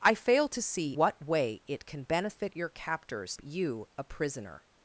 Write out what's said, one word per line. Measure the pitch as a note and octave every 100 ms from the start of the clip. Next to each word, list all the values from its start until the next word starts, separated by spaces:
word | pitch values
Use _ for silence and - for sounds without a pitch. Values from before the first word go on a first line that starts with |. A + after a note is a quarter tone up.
I | G3+
fail | A3 - B3+ D4
to | -
see | - - D3+
what | C3 F3 - C#3+
way | D#3+ A#2+ G#2+ -
it | C#3+
can | - D3
benefit | B2+ E3 G3+ - G3+ E3
your | E3+
captors | - - D#3+ - A2 F#2 -
you | C#3+ E3 E3+ A2+ G#2 -
a |
prisoner. | - - D3 C#3 G2 D2 _ _